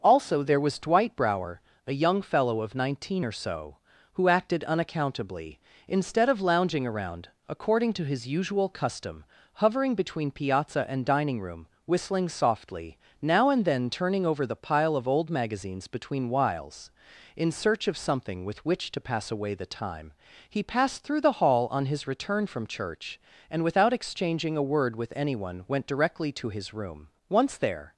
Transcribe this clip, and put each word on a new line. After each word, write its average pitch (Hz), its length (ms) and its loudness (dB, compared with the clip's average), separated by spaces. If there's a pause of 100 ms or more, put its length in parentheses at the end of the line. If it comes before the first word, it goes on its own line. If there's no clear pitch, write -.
Also, 190 400 6
there 143 160 4
was 147 200 0
Dwight 185 360 4
Brower, 95 460 0 (240)
a 135 80 -4
young 165 280 2
fellow 123 400 2
of 110 140 -6
nineteen 139 500 -2
or 113 100 -2
so, 78 440 -8 (360)
who 185 160 4
acted 175 360 2
unaccountably. 127 920 -4 (300)
Instead 196 400 2
of 233 120 2
lounging 170 460 2
around, 92 420 -6 (200)
according 226 460 0
to 175 100 -4
his 131 220 -4
usual 190 420 -2
custom, 85 560 -6 (300)
hovering 247 400 2
between 160 360 -2
piazza 139 580 0
and 131 160 -2
dining 143 360 0
room, 85 260 -10 (180)
whistling 180 440 0
softly, 90 680 -2 (240)
now 185 280 4
and 254 160 4
then 127 260 2
turning 185 340 0
over 147 220 0
the 110 160 -6
pile 156 320 2
of 123 140 0
old 156 200 2
magazines 104 600 -4
between 127 400 -4
whiles, 101 640 -2 (440)
in 165 160 2
search 214 360 0
of 180 100 -2
something 104 480 -4
with 104 200 -8
which 175 260 -2
to - 180 -8
pass 113 220 -2
away 104 240 -2
the 92 120 -8
time, 78 460 -10 (360)
he 208 140 -4
passed 254 400 -2
through 294 180 -2
the 285 180 4
hall 123 320 6
on 139 160 0
his 143 200 -4
return 202 400 -2
from 113 200 -6
church, - 520 -8 (320)
and 160 140 0
without 196 280 4
exchanging 165 640 -2
a 139 140 0
word 131 240 2
with 113 220 -4
anyone 101 500 -4
went 139 200 -2
directly 147 440 0
to 120 200 -4
his 98 220 -8
room. 85 360 -10 (200)
Once 247 280 2
there 80 300 -2 (100)